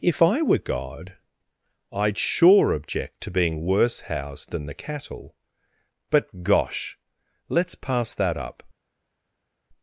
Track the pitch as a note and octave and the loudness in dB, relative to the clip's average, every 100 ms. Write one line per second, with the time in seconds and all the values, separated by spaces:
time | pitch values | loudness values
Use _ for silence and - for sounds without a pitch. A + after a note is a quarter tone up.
0 | F3+ - E3+ B3+ C#4+ C3+ - B1+ C2 C#2 | 0 4 4 4 2 0 0 -4 -4 -10
1 | F#2 - _ _ _ _ _ _ _ G2+ | -12 -16 _ _ _ _ _ _ _ -2
2 | G#2+ A2 - - E3+ G3+ B2+ D#2 - D#2 | -2 0 -4 4 6 8 4 0 -2 -6
3 | C2+ _ - F#2 E2+ D#2+ E2+ G2 A#2+ - | -6 _ -4 0 0 0 0 2 2 0
4 | - D2+ C#2+ C#2 - E2 D2 C#2+ - D3+ | -6 -6 -6 -10 -8 -6 -6 -10 -10 -10
5 | - B1 C#2 _ _ _ _ _ _ _ | -10 -12 -12 _ _ _ _ _ _ _
6 | _ D3 - F#2 F2 F#2 B1+ - - - | _ 0 0 -8 2 2 2 -8 -10 -14
7 | _ _ _ _ _ C#3+ F#3 - - B2 | _ _ _ _ _ -2 -2 -8 -4 -2
8 | A#2 - F#2 D#2 B1 - - _ _ _ | -2 -2 -2 -2 -8 -12 -20 _ _ _
9 | _ _ _ _ _ _ _ - | _ _ _ _ _ _ _ -20